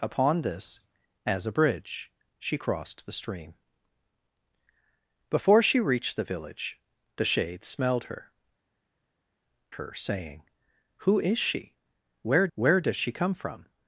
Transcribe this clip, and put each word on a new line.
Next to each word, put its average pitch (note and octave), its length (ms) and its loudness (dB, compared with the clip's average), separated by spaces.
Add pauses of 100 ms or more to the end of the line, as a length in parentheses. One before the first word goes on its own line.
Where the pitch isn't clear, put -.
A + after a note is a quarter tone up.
Upon C#3 400 2
this, G2 400 -6 (440)
as G2 200 0
a A2 60 -2
bridge, B2+ 600 0 (280)
she - 180 -4
crossed - 480 -4
the - 60 -10
stream. E2+ 420 -6 (1800)
Before G3 320 6
she B3 180 2
reached C3+ 360 0
the G#2+ 80 -2
village E2 580 -8 (360)
the A2+ 80 0
shades F2+ 420 -2
smelled B2+ 380 0
her. - 260 -14 (1400)
Her, - 240 -10
saying, E2 480 -4 (560)
"Who G#3 200 4
is G#3+ 200 2
she? - 360 -4 (480)
Where D#3 320 4
where D3 240 4
does B2+ 160 0
she - 160 -2
come F#3 220 -2
from?" B2 340 -8 (200)